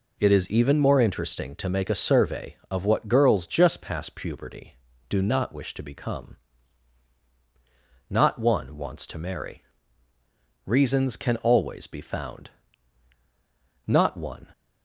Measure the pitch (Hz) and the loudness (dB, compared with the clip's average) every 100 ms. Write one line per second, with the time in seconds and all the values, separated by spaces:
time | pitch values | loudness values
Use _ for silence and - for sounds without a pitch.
0 | _ _ 104 98 90 113 120 151 139 143 | _ _ 4 4 4 2 2 4 4 4
1 | 113 - 82 - 71 71 92 95 95 104 | 2 0 -4 -4 -6 -6 -2 -2 0 0
2 | - 135 87 64 - - _ 92 98 110 | 2 2 2 -2 -10 -16 _ -4 0 0
3 | 104 123 139 104 - - 175 - - 80 | 2 4 4 4 0 2 2 2 -6 -6
4 | - - 87 71 76 - - _ _ _ | -8 -8 -8 -8 -12 -14 -18 _ _ _
5 | _ 98 98 131 113 73 - - 73 71 | _ -2 0 0 -2 -8 -12 -12 -12 -10
6 | - 76 - - _ _ _ _ _ _ | -8 -8 -10 -20 _ _ _ _ _ _
7 | _ _ _ _ _ _ _ _ _ _ | _ _ _ _ _ _ _ _ _ _
8 | _ 98 143 - 117 92 65 73 69 67 | _ 2 2 2 0 0 -4 -8 -10 -8
9 | - 80 85 87 50 - _ _ _ _ | -8 -6 -6 -6 -8 -14 _ _ _ _
10 | _ _ _ _ _ _ - 127 139 135 | _ _ _ _ _ _ 0 2 4 2
11 | 135 - 127 117 117 120 71 50 - 76 | 0 0 -2 0 4 4 2 -8 -10 -10
12 | - 82 67 52 - _ _ _ _ _ | -8 -8 -8 -12 -20 _ _ _ _ _
13 | _ _ _ _ _ _ _ _ - 135 | _ _ _ _ _ _ _ _ 0 2
14 | 185 90 76 64 - _ _ _ | 2 -2 -10 -10 -18 _ _ _